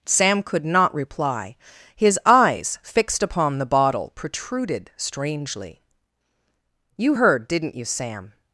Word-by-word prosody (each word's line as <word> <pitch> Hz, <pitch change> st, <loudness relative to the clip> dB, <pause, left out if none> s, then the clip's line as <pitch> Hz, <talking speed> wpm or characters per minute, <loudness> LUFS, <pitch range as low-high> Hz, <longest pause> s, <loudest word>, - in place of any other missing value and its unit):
Sam 200 Hz, +1 st, +4 dB
could 170 Hz, -5 st, -4 dB
not 180 Hz, +2 st, +3 dB
reply; 135 Hz, -, -5 dB, 0.4 s
his 205 Hz, -3 st, +3 dB
eyes, 240 Hz, 0 st, +5 dB
fixed 225 Hz, -2 st, -1 dB
upon 155 Hz, -8 st, -1 dB
the 135 Hz, -, -4 dB
bottle, 135 Hz, 0 st, +1 dB
protruded 250 Hz, -, -7 dB
strangely. 140 Hz, -, -7 dB, 1.2 s
"You 280 Hz, +8 st, +1 dB
heard 130 Hz, -, +3 dB
didn't 165 Hz, -3 st, -4 dB
you, 120 Hz, -1 st, -10 dB
Sam?" 105 Hz, -4 st, -7 dB
150 Hz, 120 wpm, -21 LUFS, 135-200 Hz, 1.2 s, eyes